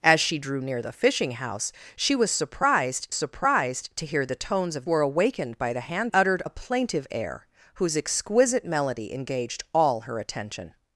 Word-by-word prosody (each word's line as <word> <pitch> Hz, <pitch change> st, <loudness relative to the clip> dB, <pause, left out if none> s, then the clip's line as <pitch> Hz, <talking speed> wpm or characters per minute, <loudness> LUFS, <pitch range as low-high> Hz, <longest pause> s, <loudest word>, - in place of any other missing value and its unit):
As 160 Hz, 0 st, +9 dB
she 160 Hz, 0 st, +2 dB
drew 140 Hz, -1 st, -4 dB
near 130 Hz, -2 st, -4 dB
the -, -, -8 dB
fishing 250 Hz, +3 st, +2 dB
house, -, -, -4 dB, 0.2 s
she 280 Hz, -, +3 dB
was 230 Hz, -7 st, +3 dB
surprised 155 Hz, -, +1 dB
surprised 155 Hz, -, 0 dB
to 160 Hz, -, -4 dB
hear 145 Hz, -3 st, 0 dB
the 130 Hz, -, -4 dB
tones 185 Hz, -, -2 dB
of 140 Hz, -3 st, -8 dB
were 160 Hz, -2 st, +2 dB
awakened 145 Hz, -, 0 dB
by 120 Hz, -2 st, -2 dB
the 125 Hz, -, -4 dB
hand 215 Hz, -, -3 dB
uttered 190 Hz, -1 st, +5 dB
a -, -, -8 dB
plaintive 240 Hz, -, -3 dB
air, -, -, -7 dB, 0.3 s
whose 170 Hz, -4 st, 0 dB
exquisite 245 Hz, -, +3 dB
melody 135 Hz, -, -3 dB
engaged 125 Hz, -2 st, -5 dB
all 150 Hz, -8 st, +4 dB
her 115 Hz, -1 st, -7 dB
attention. 100 Hz, -4 st, -9 dB
155 Hz, 175 wpm, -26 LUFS, 130-190 Hz, 0.3 s, As